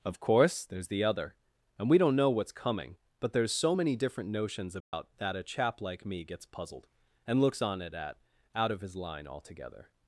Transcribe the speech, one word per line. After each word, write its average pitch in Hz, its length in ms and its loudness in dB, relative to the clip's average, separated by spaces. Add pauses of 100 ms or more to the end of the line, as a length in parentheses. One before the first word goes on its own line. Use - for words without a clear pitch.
Of 92 160 -6
course, 127 460 4
there's 90 220 -8
the 101 160 0
other, 98 320 -2 (420)
and 113 120 0
we 160 80 8
don't 160 180 6
know 139 140 6
what's 110 220 0
coming, 92 440 -4 (240)
but - 140 -2
there's 117 180 4
so 165 240 4
many 165 240 2
different 113 340 -2
notions 104 440 -4
about 82 340 -8 (100)
that 95 160 -4
a 92 80 -6
chap - 380 -4
like 92 240 -8
me 92 180 -6
gets 82 220 -12
puzzled, - 420 -12 (400)
and 123 140 2
looks 135 200 2
on 98 200 0
it 85 120 -8
at 76 240 -8 (380)
out 110 160 0
of 98 100 -4
his 95 140 -10
line 80 320 -8
altogether. 65 600 -14 (180)